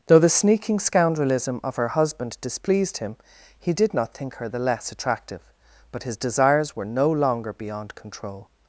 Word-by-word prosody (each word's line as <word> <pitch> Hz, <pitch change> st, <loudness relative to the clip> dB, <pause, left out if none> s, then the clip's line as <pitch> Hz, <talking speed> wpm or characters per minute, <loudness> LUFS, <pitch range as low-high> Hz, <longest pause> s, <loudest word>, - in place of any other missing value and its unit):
Though 165 Hz, -1 st, +10 dB
the 170 Hz, +1 st, +6 dB
sneaking 215 Hz, +4 st, +3 dB
scoundrelism 145 Hz, -, +1 dB
of 130 Hz, -1 st, -6 dB
her 120 Hz, -1 st, -1 dB
husband 155 Hz, -7 st, -1 dB
displeased 190 Hz, +9 st, -1 dB
him, 110 Hz, +2 st, -9 dB, 0.4 s
he 175 Hz, -1 st, -2 dB
did 215 Hz, +4 st, +2 dB
not 115 Hz, -, -2 dB
think 135 Hz, -3 st, -10 dB
her 115 Hz, -, -7 dB
the 120 Hz, +3 st, -7 dB
less 125 Hz, -3 st, -2 dB
attractive, -, -, -6 dB, 0.4 s
but -, -, -9 dB
his 120 Hz, -4 st, -6 dB
desires 135 Hz, +6 st, +2 dB
were -, -, -6 dB
no 135 Hz, +8 st, +1 dB
longer 125 Hz, -7 st, 0 dB
beyond 105 Hz, -1 st, -10 dB
control. 100 Hz, -2 st, -13 dB
130 Hz, 175 wpm, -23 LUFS, 115-160 Hz, 0.4 s, Though